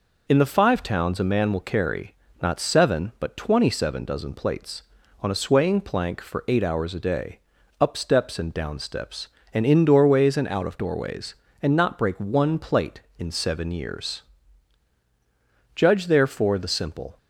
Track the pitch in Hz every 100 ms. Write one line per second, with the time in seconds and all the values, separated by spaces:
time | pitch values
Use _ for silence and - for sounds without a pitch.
0 | _ _ - 143 139 - 214 247 - 95
1 | 87 92 95 101 107 95 - 113 82 50
2 | 50 _ _ _ 87 85 - 156 165 80
3 | 98 _ - - - 226 175 - 78 65
4 | - 69 69 - 104 - - - _ _
5 | _ _ 101 95 - 135 170 196 - 95
6 | 87 - - - - 123 90 80 82 90
7 | 90 80 - - _ _ _ _ 147 -
8 | - 131 - - 82 82 76 76 - -
9 | - - - _ _ 110 117 156 156 139
10 | 143 135 139 143 127 98 87 - 90 82
11 | - - - - _ _ 143 151 175 -
12 | 107 92 101 139 147 160 - 131 78 -
13 | _ - 85 - 92 82 82 85 58 50
14 | - - _ _ _ _ _ _ _ _
15 | _ _ _ _ _ _ _ - 165 202
16 | 175 151 135 - 104 101 92 - 90 78
17 | 65 -